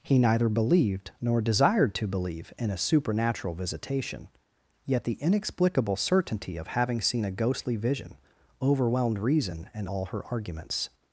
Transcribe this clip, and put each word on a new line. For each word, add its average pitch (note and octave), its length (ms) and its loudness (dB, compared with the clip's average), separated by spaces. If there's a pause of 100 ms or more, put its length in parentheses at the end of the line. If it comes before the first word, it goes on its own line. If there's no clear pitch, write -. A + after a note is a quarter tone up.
He C3+ 140 4
neither A#2 320 4
believed, A2 720 2
nor A#2 220 2
desired B2 540 4
to G#2 120 -2
believe, F2+ 500 -4
in A2+ 120 -2
a F#2+ 80 -2
supernatural A2+ 760 0
visitation, F2+ 760 -6 (560)
yet B2+ 180 0
the A#2+ 180 -2
inexplicable F3 720 2
certainty G#2 640 -2
of F#2 100 -8
having B2 340 0
seen A2+ 240 -2
a F#2+ 60 -2
ghostly A#2+ 440 -2
vision B2 400 -4 (460)
overwhelmed B2+ 580 2
reason G#2 540 0
and G#2 140 -6
all F#2+ 220 -4
her - 240 -6
arguments. G#2 600 -6 (240)